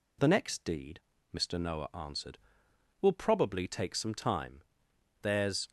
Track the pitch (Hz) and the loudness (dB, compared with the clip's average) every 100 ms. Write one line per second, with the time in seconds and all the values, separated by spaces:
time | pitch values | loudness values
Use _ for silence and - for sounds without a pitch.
0 | _ _ 143 202 - - - 78 67 - | _ _ 4 4 2 -6 -4 -4 -6 -16
1 | _ _ _ - - 87 85 78 73 87 | _ _ _ -6 -2 -2 -2 -4 -6 -8
2 | 73 69 - - _ _ _ _ _ _ | -10 -10 -12 -16 _ _ _ _ _ _
3 | 196 - - 214 120 95 90 - 92 - | 2 4 2 4 4 0 -4 -4 -4 -2
4 | 110 107 127 90 64 69 _ _ _ _ | -4 -2 0 0 -4 -12 _ _ _ _
5 | _ _ 104 104 101 98 - | _ _ 0 2 2 -2 -6